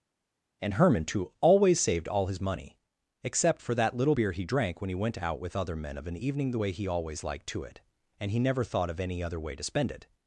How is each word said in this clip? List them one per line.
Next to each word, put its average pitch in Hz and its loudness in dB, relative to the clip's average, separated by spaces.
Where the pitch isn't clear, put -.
And 98 -2
Herman 110 6
too 92 -4
always 185 6
saved 85 0
all 98 0
his 95 -4
money, 92 -6
except - 0
for 123 -2
that 113 2
little 143 4
beer 120 4
he 90 -4
drank 113 0
when 98 -4
he 90 -2
went 107 -2
out 82 -4
with 87 -8
other 90 -4
men 76 -6
of 71 -8
an 85 -6
evening 135 -2
the 120 -2
way 101 0
he 95 -4
always 82 -4
liked 71 -6
to 90 -6
it, - -14
and 101 -4
he 110 0
never 127 2
thought 90 -2
of 82 -6
any 90 -4
other 85 -4
way 78 -8
to 67 -12
spend 131 -2
it. - -14